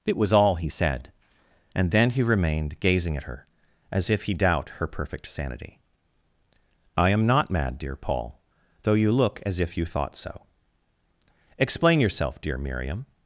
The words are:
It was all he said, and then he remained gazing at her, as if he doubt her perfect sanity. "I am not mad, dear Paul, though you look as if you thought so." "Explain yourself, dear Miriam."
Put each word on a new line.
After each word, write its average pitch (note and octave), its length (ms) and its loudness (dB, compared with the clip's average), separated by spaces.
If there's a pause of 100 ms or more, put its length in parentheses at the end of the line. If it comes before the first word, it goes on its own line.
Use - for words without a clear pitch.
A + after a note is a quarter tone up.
It G#2+ 120 0
was G#2 160 2
all G#2 220 6
he E2+ 140 -4
said, C#2+ 440 -4 (640)
and F2+ 160 2
then A2+ 200 4
he B2+ 120 0
remained D#2+ 560 0
gazing F2 380 2
at C2+ 80 -8
her, - 200 -12 (460)
as F#2 180 0
if G#2+ 140 0
he G#2 100 -4
doubt F2 440 2
her E2 100 -4
perfect - 420 -10
sanity. - 540 -10 (1120)
"I F2 140 4
am G#2+ 160 2
not B2+ 240 2
mad, C2+ 300 -2
dear C2+ 160 -8
Paul, A#1+ 440 -8 (440)
though G#2+ 100 2
you G#2+ 180 4
look A#2+ 340 0
as F2+ 140 -4
if E2+ 160 -2
you E2+ 100 -2
thought D2 300 -4
so." - 300 -12 (1120)
"Explain E3 420 2
yourself, F#2 400 0
dear C2 200 -4
Miriam." C2+ 480 -6 (180)